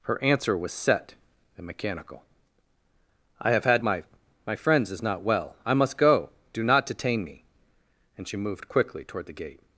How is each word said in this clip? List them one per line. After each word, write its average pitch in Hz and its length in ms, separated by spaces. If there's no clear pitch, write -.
Her - 200
answer 135 340
was 87 160
set - 420
and 87 80
mechanical. 85 600
"I 113 120
have 110 140
had 120 180
my 95 200
my 110 80
friends 127 360
is 92 120
not 98 180
well. 95 340
I 117 80
must 135 240
go. 143 340
Do 113 100
not 131 220
detain 117 380
me." 76 220
And 92 100
she 107 100
moved 101 300
quickly - 360
toward - 240
the 80 60
gate. 76 280